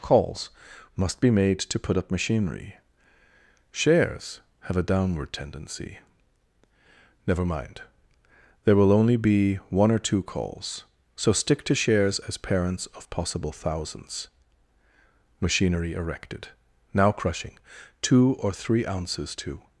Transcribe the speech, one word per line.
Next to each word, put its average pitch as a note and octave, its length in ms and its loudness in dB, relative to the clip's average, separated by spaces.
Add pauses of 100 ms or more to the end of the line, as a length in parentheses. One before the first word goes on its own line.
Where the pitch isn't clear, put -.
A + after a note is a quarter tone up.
Calls F#2+ 480 0 (460)
must F#2 260 -2
be B2+ 100 4
made G2 280 4
to - 200 -6
put F#2 180 -2
up - 140 -4
machinery; F#2 680 -4 (920)
shares - 720 0 (200)
have - 140 -6
a F2+ 80 2
downward F#2 480 0
tendency. D2 680 -12 (1300)
Never F2+ 180 0
mind, D#2 360 -6 (840)
there G#2+ 100 6
will G2+ 160 6
only A2 240 6
be G2+ 400 4 (140)
one G2+ 220 4
or A2+ 80 2
two G2 240 0
calls, - 600 -10 (300)
so - 160 0
stick - 340 0
to D3 100 2
shares G2+ 440 2
as - 180 -10
parents F#2 500 -2
of - 240 -20
possible E2+ 400 -6
thousands. - 760 -8 (1120)
Machinery F2 540 0
erected; - 540 -10 (480)
now G2+ 160 6
crushing; - 480 -6 (420)
two B2+ 380 4
or G2+ 120 -2
three A2+ 360 0
ounces F2+ 480 -6
to - 260 -10 (200)